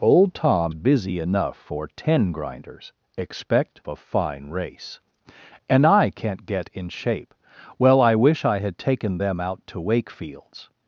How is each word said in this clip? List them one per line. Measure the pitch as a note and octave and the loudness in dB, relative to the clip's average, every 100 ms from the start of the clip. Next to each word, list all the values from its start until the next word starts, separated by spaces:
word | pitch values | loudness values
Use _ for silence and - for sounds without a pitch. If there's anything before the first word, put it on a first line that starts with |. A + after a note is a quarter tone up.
"Old | G#2+ D#3+ G3 | 6 6 4
Tom | - D3+ F#2+ E2+ | 2 0 2 0
busy | D#2+ G#2 C#3+ F#2 F2+ | -2 0 0 0 -4
enough | E2 G2 D2 - | -2 0 -2 -8
for | - D2+ D2+ | -10 -8 -8
ten | - - D#3 F#2+ | -6 -2 0 0
grinders. | D#2 C#2+ C2 D2 C2+ - _ _ - | -2 -8 -10 -16 -20 -20 _ _ -12
Expect | F#2 - - A#2+ D3+ _ - | -10 -12 0 0 0 _ -12
a | |
fine | D2 _ A2 E2 D2 C#2+ | -12 _ -2 -2 -6 -8
race." | F2 E2 - - - _ _ - - - - - | -6 -6 -10 -20 -20 _ _ -20 -20 -20 -20 0
"And | C3 D3+ | 2 4
I | G3+ A#2+ | 4 2
can't | - A2 F#2+ | -2 -6 -6
get | F#2 G2 F2 | -6 -6 -6
in | - F2 | -10 -10
shape. | - A#2+ F#2 - _ _ - - - | -6 -4 -4 -8 _ _ -20 -20 2
Well, | B2+ C3+ | 4 6
I | A#2+ | 6
wish | A2 C3 D#3+ | 6 4 2
I | B2+ G2+ | 0 0
had | G2+ F2 | -4 -4
taken | - C3 G#2+ | -4 -2 -2
them | F2 G2 F2+ | -2 -2 -2
out | F2+ F#2+ - | -4 -8 -10
to | E2+ | -8
Wakefield's. | F2 A#2+ - - D2+ C#2 _ - - _ | -2 -2 -2 -12 -12 -12 _ -20 -20 _